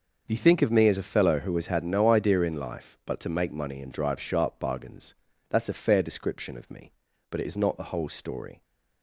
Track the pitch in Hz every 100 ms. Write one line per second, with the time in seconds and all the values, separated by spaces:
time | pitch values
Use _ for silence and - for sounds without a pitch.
0 | _ _ - 113 170 175 123 113 110 95
1 | 92 107 92 76 90 85 82 87 82 98
2 | 110 113 104 95 85 78 65 58 - _
3 | - 64 - 82 90 76 71 69 67 65
4 | 73 67 - 87 78 _ 69 64 60 53
5 | - - _ _ _ 113 - - - 101
6 | 85 - 95 - - 62 - - - _
7 | _ _ _ 80 73 101 101 - 85 87
8 | 76 - - 64 50 50 _ _ _ _